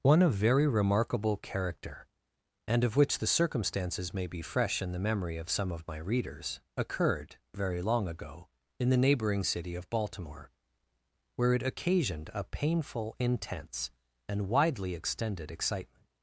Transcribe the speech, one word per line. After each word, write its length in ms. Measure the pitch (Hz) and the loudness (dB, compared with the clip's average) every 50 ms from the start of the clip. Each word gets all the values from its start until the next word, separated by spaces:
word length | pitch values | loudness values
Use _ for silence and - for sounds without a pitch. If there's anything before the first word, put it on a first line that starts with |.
| - | 6
One 200 | 131 151 170 185 | 6 6 8 6
of 100 | 165 110 | 4 4
very 320 | 98 101 117 127 139 151 | 4 4 4 4 4 4
remarkable 720 | 147 117 107 101 98 101 104 117 _ - 110 104 110 104 | 4 4 4 4 6 4 4 4 _ -2 0 0 0 -2
character, 680 | - - - - 98 92 90 85 _ - 80 73 - - _ _ _ _ _ _ _ _ _ _ _ _ | -2 -4 -6 -4 -2 -2 -2 -4 _ -10 -10 -10 -12 -14 _ _ _ _ _ _ _ _ _ _ _ _
and 160 | - 113 120 117 | 0 2 2 2
of 120 | 117 107 | 2 4
which 240 | 139 147 - - - | 4 4 4 2 -2
the 80 | 110 | 0
circumstances 880 | 107 - - 170 160 - 127 98 - - 98 90 87 - - 92 87 95 | 0 2 2 2 2 0 -2 -2 0 -2 -2 -2 -2 -4 -4 -6 -4 -4
may 100 | 98 92 | -4 -4
be 160 | 87 87 85 | -4 -4 -8
fresh 400 | 85 - - 127 117 98 - - | -8 -2 0 0 0 0 0 -2
in 120 | 95 90 87 | -2 -4 -2
the 120 | 87 95 | -2 0
memory 320 | 107 110 101 92 85 82 | 0 0 0 -2 -2 -4
of 100 | 82 82 | -6 -4
some 240 | - - - 98 92 | -4 -2 -2 -2 -2
of 160 | 85 82 80 | -4 -6 -6
my 100 | - 78 | -8 -8
readers, 640 | 78 80 92 117 127 - 69 73 82 - - - - _ _ _ | -6 -4 -2 -2 -2 -2 -4 -8 -8 -8 -10 -10 -10 _ _ _
occurred, 640 | - 120 - - - 180 143 92 73 - - - - _ _ - | -6 -4 -4 -2 0 2 2 2 0 -4 -12 -16 -20 _ _ -4
very 260 | 98 101 95 90 87 | -2 -2 0 0 0
long 260 | 90 104 120 120 104 | 0 0 0 0 0
ago, 420 | 85 82 - - 76 73 73 - _ _ _ _ _ _ _ | -2 -4 -6 -10 -12 -12 -14 -16 _ _ _ _ _ _ _
in 120 | 123 123 | 2 4
the 80 | 131 123 | 4 6
neighboring 440 | 127 135 143 120 110 107 101 101 | 6 4 4 4 2 0 2 0
city 320 | 95 - - 87 82 90 87 | 0 -2 -2 -4 -4 -4 -6
of 160 | 87 90 _ | -6 -6 _
Baltimore, 600 | 113 113 107 104 - - 87 76 73 76 76 - _ _ _ _ _ _ _ _ _ _ _ _ _ _ _ _ _ | -2 -2 -2 -2 -6 -8 -10 -10 -10 -12 -16 -18 _ _ _ _ _ _ _ _ _ _ _ _ _ _ _ _ _
where 200 | - 123 123 123 | 0 2 2 2
it 100 | 123 120 | 2 0
occasioned 680 | 131 - - - 170 190 185 147 95 85 78 78 - - | -4 -6 -2 0 2 2 2 2 0 -2 -4 -8 -6 -6
a 80 | 104 101 | -6 -4
painful, 720 | - - - 143 156 170 170 151 - - 120 107 110 - | -4 -4 -2 0 2 2 0 0 -2 -4 -4 -4 -4 -4
intense, 720 | _ 123 120 123 117 - - 92 78 73 - - - - - _ _ _ _ _ _ _ - | _ 0 2 2 0 -2 -6 -6 -6 -6 -10 -8 -8 -8 -8 _ _ _ _ _ _ _ -4
and 200 | 104 101 101 95 | -2 -2 0 2
widely 460 | 110 135 156 170 139 104 95 92 87 | 4 4 4 4 0 -2 -4 -4 -4
extended 560 | 82 - - - - 117 110 101 87 78 82 | -4 -4 -6 -4 -2 -2 -4 -2 -4 -6 -8
excitement. 560 | - - - - 107 95 92 _ _ _ _ _ _ _ | -6 -4 -4 -2 -2 -4 -6 _ _ _ _ _ _ _